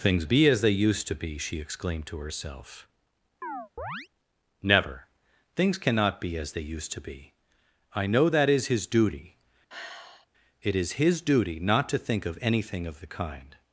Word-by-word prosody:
"Things 90 Hz, -5 st, +2 dB
be 145 Hz, -, +6 dB
as 130 Hz, -7 st, +5 dB
they 105 Hz, -1 st, +4 dB
used 105 Hz, 0 st, +1 dB
to -, -, -3 dB
be!" 80 Hz, -3 st, -8 dB
she 75 Hz, +2 st, -5 dB
exclaimed 80 Hz, +1 st, -6 dB
to 85 Hz, -, -9 dB
herself. 75 Hz, -3 st, -10 dB, 1.7 s
"Never! -, -, +3 dB, 0.5 s
Things 190 Hz, +1 st, +2 dB
cannot 110 Hz, -, +1 dB
be 85 Hz, -2 st, -5 dB
as 75 Hz, -2 st, -7 dB
they 85 Hz, -, -5 dB
used 80 Hz, +1 st, -8 dB
to -, -, -10 dB
be. 70 Hz, +1 st, -15 dB, 0.6 s
I 100 Hz, -1 st, -2 dB
know 125 Hz, +10 st, +5 dB
that 150 Hz, -4 st, +4 dB
is 140 Hz, -1 st, +3 dB
his 115 Hz, -10 st, -1 dB
duty. 110 Hz, -, 0 dB, 1.2 s
It 100 Hz, -, -1 dB
is 90 Hz, -3 st, -1 dB
his 165 Hz, +3 st, +3 dB
duty 115 Hz, -, +1 dB
not 110 Hz, +10 st, +2 dB
to 140 Hz, -, +1 dB
think 115 Hz, -6 st, -3 dB
of 85 Hz, -1 st, -6 dB
anything 110 Hz, -6 st, -1 dB
of 80 Hz, -3 st, -11 dB
the -, -, -15 dB
kind. 70 Hz, -2 st, -10 dB
100 Hz, 165 wpm, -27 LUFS, 80-125 Hz, 1.7 s, be